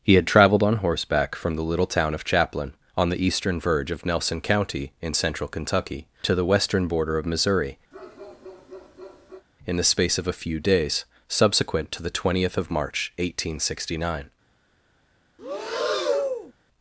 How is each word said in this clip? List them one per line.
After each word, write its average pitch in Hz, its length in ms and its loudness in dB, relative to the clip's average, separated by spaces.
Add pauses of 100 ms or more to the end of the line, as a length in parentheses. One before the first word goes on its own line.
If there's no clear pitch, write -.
He 98 120 8
had 90 120 6
traveled 101 360 8
on 107 140 4
horseback 80 580 0
from 82 200 -2
the 80 80 -2
little 82 220 0
town 80 280 0
of 76 120 -8
Chaplin, 76 480 0 (240)
on 90 120 2
the 90 140 0
eastern 90 360 0
verge 78 320 0
of 80 140 -8
Nelson 82 360 -2
county, 98 500 -2 (100)
in 80 120 -4
Central 78 360 -2
Kentucky, 80 600 -4 (160)
to 92 120 2
the 87 100 2
western 95 420 2
border 80 300 0
of 78 100 -2
Missouri, 82 520 0 (1900)
in 87 120 -2
the 85 60 0
space - 340 0
of 90 100 -4
a 87 60 -2
few 80 260 -6
days 82 460 0 (220)
subsequent - 640 2
to - 120 -10
the 85 60 -2
twentieth 90 480 0
of 87 120 -4
March, 73 480 -2
eighteen 85 400 -4
sixty - 380 -4
nine. 80 360 -4 (2500)